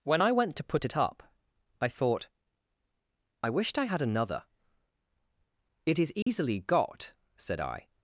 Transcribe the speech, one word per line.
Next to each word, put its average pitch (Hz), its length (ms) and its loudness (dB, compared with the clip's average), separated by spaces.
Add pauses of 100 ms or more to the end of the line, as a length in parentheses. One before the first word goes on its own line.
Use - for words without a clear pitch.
When 160 200 2
I 226 100 4
went 240 240 2
to - 80 -8
put - 220 0
it 123 120 -4
up, - 280 0 (580)
I 123 60 0
thought, 117 400 0 (1120)
I 117 80 0
wished 202 300 0
I 269 60 0
had 190 180 -2
another. 110 420 0 (1400)
'It 160 140 2
is 160 160 2
easily 160 420 0
got,' - 540 -2 (240)
said 80 240 -4
I. 64 260 -8 (160)